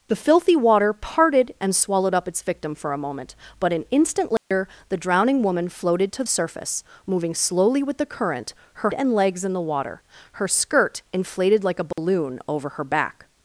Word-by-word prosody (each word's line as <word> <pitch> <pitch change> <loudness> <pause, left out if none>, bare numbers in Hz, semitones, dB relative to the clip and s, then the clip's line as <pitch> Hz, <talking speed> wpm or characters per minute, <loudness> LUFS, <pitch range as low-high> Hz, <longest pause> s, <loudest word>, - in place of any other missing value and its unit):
The 220 - 0
filthy 340 - +5
water 215 -6 +5
parted 270 +3 +3
and 195 -1 0
swallowed 190 0 +3
up 180 0 0
its 180 - -3
victim 165 -4 -6
for 150 -1 -6
a 140 - -3
moment, 140 -2 -9 0.2
but 180 -2 +1
an 165 -2 -2
instant 320 - +2
later 190 -4 -1 0.2
the 190 - -2
drowning 195 +9 +2
woman 180 -2 -1
floated 180 +3 -1
to 265 - -4
surface, 170 -7 -2 0.2
moving 175 -3 -2
slowly 195 - +3
with 285 +1 -4
the 295 - -1
current, - - -5 0.2
her - - -2
and 260 -4 0
legs 195 -2 +1
in 190 - -2
the 185 - -3
water, 150 -5 -5 0.3
her - - -3
skirt - - +3
inflated 190 +3 +1
like 185 -1 -2
a 180 - -2
balloon 165 -6 -3
over 145 -1 -4
her 150 - -7
back. 150 +2 -2
185 Hz, 185 wpm, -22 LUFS, 170-220 Hz, 0.3 s, filthy